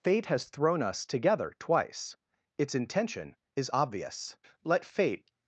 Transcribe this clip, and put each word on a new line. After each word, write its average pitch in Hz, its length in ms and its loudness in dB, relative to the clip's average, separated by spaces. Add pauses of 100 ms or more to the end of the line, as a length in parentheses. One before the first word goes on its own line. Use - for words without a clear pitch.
"Fate 202 220 4
has 135 240 0
thrown 156 320 2
us 101 240 -2
together 131 540 0
twice. - 560 -2 (420)
Its 147 160 0
intention 120 640 -2 (180)
is 135 200 -2
obvious. 120 640 -2 (260)
Let 165 220 2
Fate 131 440 0 (180)